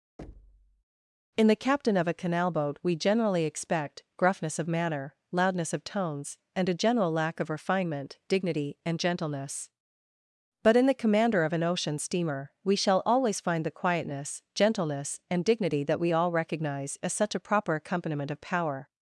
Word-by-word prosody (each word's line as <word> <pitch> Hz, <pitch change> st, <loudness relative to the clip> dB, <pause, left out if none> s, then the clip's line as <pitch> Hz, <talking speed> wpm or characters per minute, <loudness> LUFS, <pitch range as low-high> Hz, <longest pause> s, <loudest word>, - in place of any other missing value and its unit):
In 220 Hz, -1 st, +6 dB
the 215 Hz, -, +7 dB
captain 260 Hz, -2 st, +1 dB
of 175 Hz, -2 st, +3 dB
a 170 Hz, -, 0 dB
canal 175 Hz, +1 st, 0 dB
boat 150 Hz, -3 st, -2 dB
we 175 Hz, -2 st, +1 dB
generally 200 Hz, -2 st, +2 dB
expect 155 Hz, -1 st, -4 dB
gruffness 180 Hz, -3 st, +1 dB
of 165 Hz, -, -3 dB
manner, 155 Hz, -5 st, -2 dB, 0.2 s
loudness 180 Hz, -2 st, +1 dB
of 165 Hz, -2 st, -5 dB
tones, 155 Hz, -8 st, -5 dB, 0.2 s
and 185 Hz, 0 st, +1 dB
a 185 Hz, -, +3 dB
general 210 Hz, 0 st, +3 dB
lack 160 Hz, +1 st, -1 dB
of 165 Hz, -, -3 dB
refinement, 155 Hz, -3 st, -3 dB
dignity, 165 Hz, -7 st, -1 dB
and 165 Hz, -1 st, -2 dB
gentleness; 155 Hz, -6 st, -3 dB, 0.9 s
but 220 Hz, +2 st, +7 dB
in 250 Hz, +2 st, +7 dB
the 270 Hz, -3 st, +2 dB
commander 215 Hz, -4 st, +4 dB
of 155 Hz, -, -1 dB
an 165 Hz, 0 st, +1 dB
ocean 170 Hz, -3 st, 0 dB
steamer 145 Hz, -7 st, -3 dB
we 195 Hz, +1 st, +4 dB
shall 190 Hz, -2 st, +4 dB
always 230 Hz, -2 st, +3 dB
find 165 Hz, -3 st, -1 dB
the 160 Hz, -, -2 dB
quietness, 150 Hz, -6 st, -3 dB
gentleness, 170 Hz, -10 st, +1 dB
and 175 Hz, -1 st, 0 dB
dignity 170 Hz, -11 st, +2 dB
that 155 Hz, +2 st, 0 dB
we 170 Hz, 0 st, +2 dB
all 170 Hz, +1 st, +2 dB
recognize 150 Hz, -4 st, -3 dB
as 180 Hz, -2 st, -2 dB
such 210 Hz, 0 st, 0 dB
a 200 Hz, -, -2 dB
proper 205 Hz, -4 st, +1 dB
accompaniment 155 Hz, -3 st, -4 dB
of 150 Hz, 0 st, -7 dB
power. 150 Hz, -6 st, -3 dB
170 Hz, 165 wpm, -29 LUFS, 155-190 Hz, 0.9 s, the